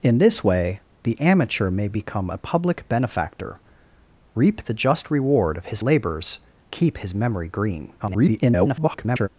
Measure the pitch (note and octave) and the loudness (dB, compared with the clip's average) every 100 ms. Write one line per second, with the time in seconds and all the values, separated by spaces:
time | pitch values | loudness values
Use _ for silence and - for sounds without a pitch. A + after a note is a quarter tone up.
0 | C3 A#2 G#3+ A3 G2+ F2+ F2 F#2+ _ _ | 4 4 4 4 2 2 0 -4 _ _
1 | A#2+ A2+ D#3 F#3+ C3 - G2 F#2 G#2 G#2 | -6 0 2 4 2 0 0 0 -2 -4
2 | - G#2 F#2 F2 - F3 F3 E3+ - A#2+ | -4 -4 -4 -6 -2 -2 0 -4 -2 -2
3 | B2+ F#2+ D#2 - - - _ _ _ _ | 0 -2 -4 -6 -12 -12 _ _ _ _
4 | _ _ _ A2 D#3 G#3+ - A2 C3 C3+ | _ _ _ 2 2 2 -8 -2 0 0
5 | - D3+ C3+ C#3+ E2+ D#2 - G2+ A2+ D3+ | 0 -2 2 2 2 -2 -6 -4 2 2
6 | G2 D#2+ - - _ _ _ - E3+ - | 0 -6 -8 -12 _ _ _ -2 -2 -2
7 | G2 G2 A#2+ G2 E2 - G#2 E2 - - | -8 -2 -2 -2 -6 -4 -4 -4 -10 -8
8 | G#2 G2 A#2+ A2 B2+ A#2+ C#3+ C3+ D#3 - | -4 2 2 4 2 4 2 2 -2 -2
9 | A2 B2+ - | -2 -2 -2